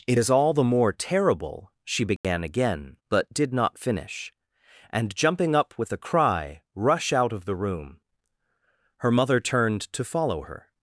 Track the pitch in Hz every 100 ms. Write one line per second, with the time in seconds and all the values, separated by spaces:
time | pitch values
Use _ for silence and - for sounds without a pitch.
0 | - 123 117 131 151 151 123 123 113 -
1 | - 185 190 92 80 85 98 _ - -
2 | 104 98 95 87 82 82 123 80 69 -
3 | _ 101 - - 143 127 113 - - 98
4 | - - - _ _ _ _ - - 110
5 | 110 - 156 175 170 151 - - 117 98
6 | - 170 143 85 73 76 _ 95 117 165
7 | - 135 123 107 90 92 101 87 69 78
8 | _ _ _ _ _ _ _ _ _ _
9 | 123 120 131 123 - 127 113 107 - -
10 | 123 165 151 82 64 - _ _